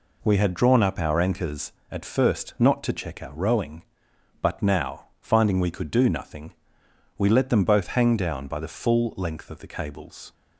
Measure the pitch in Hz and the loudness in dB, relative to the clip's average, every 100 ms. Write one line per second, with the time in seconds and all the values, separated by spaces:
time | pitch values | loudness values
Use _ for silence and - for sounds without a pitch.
0 | _ _ 110 101 101 90 123 127 98 - | _ _ 2 2 2 2 4 4 2 0
1 | 80 78 90 90 82 71 - _ _ 82 | 0 2 0 0 -4 -6 -10 _ _ -12
2 | - - 123 85 - - 120 - - - | -6 2 2 0 -8 2 2 2 -4 -6
3 | 90 - 69 76 98 117 76 80 _ _ | -8 -10 -12 -4 -2 0 -4 -12 _ _
4 | _ _ _ _ 85 - 98 95 67 73 | _ _ _ _ -2 0 0 2 -2 -8
5 | - _ - 113 107 92 90 - 80 113 | -20 _ 2 2 4 2 0 -2 -2 2
6 | 127 82 - 76 78 _ _ _ _ _ | 2 0 -6 -14 -14 _ _ _ _ _
7 | _ - 101 117 131 113 95 104 - - | _ -2 2 2 4 2 4 2 2 0
8 | 120 113 87 69 69 76 78 - 117 117 | 2 2 0 -4 -6 -6 -8 -4 0 0
9 | 117 - 87 78 - 78 - - 76 73 | -2 -4 -6 -6 -12 -16 -12 -8 -8 -8
10 | 78 - - _ _ | -16 -18 -20 _ _